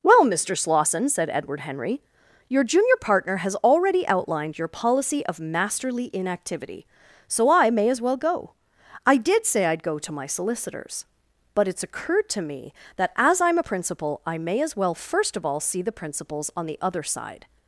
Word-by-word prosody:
"Well, 450 +4 +10
Mister 180 +2 +1
Slosson," 160 - +2
said 165 - +1
Edward 145 0 -4
Henry, 155 - -6 0.5
"your 270 +2 +3
junior 415 - +5
partner 190 -2 +1
has 195 +1 -3
already 365 - +4
outlined 160 -5 -1
your 165 0 -4
policy 265 - 0
of 165 - -5
masterly 205 +10 -2
inactivity. 185 -2 -7 0.4
So 235 +6 +4
I 330 -10 +7
may 220 -2 +2
as 255 0 0
well 255 +2 0
go. 320 +6 -3 0.5
I 270 - +7
did 405 - +2
say 210 - +3
I'd 160 0 -1
go 155 -3 -3
to 155 - -8
my 140 -3 -8
solicitors. 230 - -5 0.5
But 205 -1 +3
it's 185 0 -4
occurred 400 - -2
to 205 - -2
me 145 -3 -10 0.2
that 185 -1 0
as 340 +5 +5
I'm 345 -1 +4
a - - +4
principal 175 - -4
I 165 0 -4
may 175 - -2
as 310 -6 -3
well 185 -4 0
first 390 - -1
of 205 -6 -7
all 145 0 -2
see 180 +4 -1
the 230 - -3
principals 150 -4 -7
on 175 -2 -5
the 155 - -8
other 180 -3 -3
side. - - -6
195 Hz, 185 wpm, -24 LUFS, 160-270 Hz, 0.5 s, Well